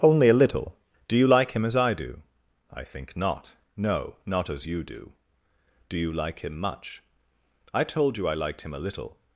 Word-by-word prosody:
"Only 155 -6 +8
a - - +10
little! 130 +1 +3 0.3
Do 115 - 0
you 130 +2 +7
like 130 0 +6
him 110 - -1
as 115 +2 0
I 125 -2 +4
do?" - - -11 0.5
"I - - -10
think 65 0 -14
not. - - -4 0.2
No: - - -2
not 90 -2 -2
as 70 0 -6
you 85 0 -5
do." - - -15 0.8
"Do 90 - -5
you 85 -1 -2
like 80 0 -5
him 75 - -8
much?" 100 +3 -7 0.7
"I - - +2
told 140 -6 0
you 95 - -2
I 80 - 0
liked 80 0 -5
him 75 - -11
a 70 - -8
little. 100 +4 -8
100 Hz, 200 wpm, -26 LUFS, 80-125 Hz, 0.8 s, a